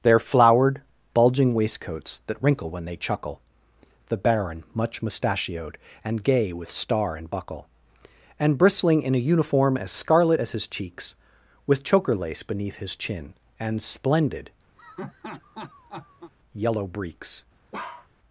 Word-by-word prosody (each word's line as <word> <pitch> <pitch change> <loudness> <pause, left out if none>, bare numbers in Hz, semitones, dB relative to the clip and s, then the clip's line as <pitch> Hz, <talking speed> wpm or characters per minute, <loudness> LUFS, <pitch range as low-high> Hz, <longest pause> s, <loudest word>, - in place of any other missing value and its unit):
Their 115 -1 +7
flowered, 130 +3 +5 0.3
bulging 125 +2 +4
waistcoats 110 -7 -3
that 110 - -7
wrinkle 135 - +1
when 90 -1 -9
they 85 +1 -8
chuckle; - - -6 0.7
The 115 - -3
baron, 95 -7 -1
much 115 +1 -4
mustachioed, 85 -6 -2 0.3
and 110 -1 -5
gay 120 -6 +2
with 85 -1 -10
star 105 -8 +2
and 80 +1 -13
buckle, - - -9 0.7
And 150 -1 +2
bristling 175 -4 +5
in 130 - -1
a 125 -2 0
uniform 140 -5 +2
as - - -2
scarlet 165 0 +4
as 115 - -4
his 110 -1 0
cheeks, 95 -4 -7 0.5
With 140 -1 +2
choker 195 0 +2
lace 85 -6 -4
beneath 100 -2 -7
his 100 -3 -3
chin, - - -7 0.2
and 110 0 -5
splendid, 140 +6 -1 2.0
yellow 105 -2 -3
breeks! 90 -3 -3
115 Hz, 130 wpm, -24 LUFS, 100-135 Hz, 2.0 s, Their